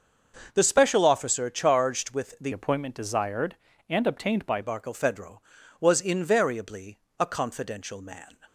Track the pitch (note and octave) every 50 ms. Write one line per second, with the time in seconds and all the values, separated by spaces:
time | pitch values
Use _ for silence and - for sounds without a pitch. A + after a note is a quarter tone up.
0 | _ _ _ _ _ _ _ - - - _ G3 F#3+ - - C4 C#4 B3+ - G#3+
1 | F3 D#3 C3+ - - B2+ - - B2 B2 - - - D#3 C3+ B2+ B2+ C3 B2+ -
2 | - - A#2+ C#3 B2+ - - _ C3 C#3 B2+ - - - C#3 C#3+ C#3+ C3 A#2+ -
3 | A2 G2+ A#2 A2 G#2 G2+ G2+ A2 D3 G3 - _ _ _ _ _ _ - D#3+ G3
4 | A#3+ G3+ D3+ - - F#3+ A3+ G3+ - - A2 G#2 G2+ A#2 A2+ G#2+ - B2+ A2+ -
5 | - B2+ G#2 F#2+ F#2+ E2+ G#2 - _ _ - - - - _ _ E3 E3+ F3+ F3
6 | F3+ G3 F3 F#3 F3 D#3 G#3+ A#3 G3+ C#3 A#2+ A2+ G#2 - G#2+ G2 F#2+ G#2 G#2 _
7 | _ _ _ _ C3 - - - C3 A#2 - - B2 G2+ G#2+ G2+ F#2+ - G#2 G2
8 | G2 F#2+ F#2 F2+ - - - _ - _